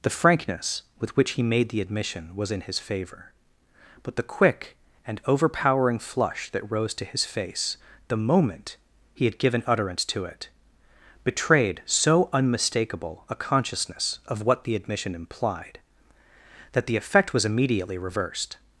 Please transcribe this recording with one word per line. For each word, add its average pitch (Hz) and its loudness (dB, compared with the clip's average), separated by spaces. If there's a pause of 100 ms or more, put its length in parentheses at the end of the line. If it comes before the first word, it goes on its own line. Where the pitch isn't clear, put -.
The - 2
frankness - 2 (180)
with - -6
which - 4
he 127 -2
made 117 2
the 107 -2
admission 92 -6
was 101 -4
in 98 -2
his - -8
favor, - -8 (680)
but - -10
the - 0
quick - 2 (300)
and 113 -8
overpowering 135 2
flush - -2
that 98 -6
rose 107 -2
to 98 -8
his - -4
face - -6 (300)
the 117 -2
moment 127 2 (360)
he - 0
had 110 0
given 120 2
utterance 104 0
to 95 -4
it, - -14 (760)
betrayed 123 2
so - 4
unmistakable 113 -2
a 117 -6
consciousness - -4
of 107 -6
what 120 2
the 117 -2
admission 101 -6
implied 85 -6 (960)
that - 0
the 113 0
effect - 2
was 107 2
immediately 107 0
reversed. 90 -6 (240)